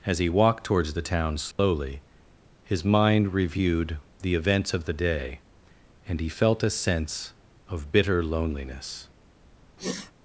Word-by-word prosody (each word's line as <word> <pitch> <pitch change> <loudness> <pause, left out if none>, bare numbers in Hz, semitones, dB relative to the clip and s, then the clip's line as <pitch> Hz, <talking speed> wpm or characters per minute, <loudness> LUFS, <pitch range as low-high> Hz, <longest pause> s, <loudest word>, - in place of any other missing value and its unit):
As 95 -3 0
he 90 -1 +1
walked 110 +5 +4
towards 85 -7 0
the 85 - -3
town 80 -2 -2
slowly, 75 -8 -1 0.6
his - - -3
mind 105 -1 +5
reviewed 85 -3 0 0.2
the 90 -1 -1
events 100 +4 +2
of 85 -4 -3
the 85 - -2
day 80 -5 -3 0.7
and 80 - -4
he 80 -1 -3
felt 110 +6 +2
a 110 - +4
sense 90 -8 -2 0.3
of 75 -4 -9
bitter 95 0 +4
loneliness. 75 -5 -5
85 Hz, 135 wpm, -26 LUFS, 80-100 Hz, 0.7 s, mind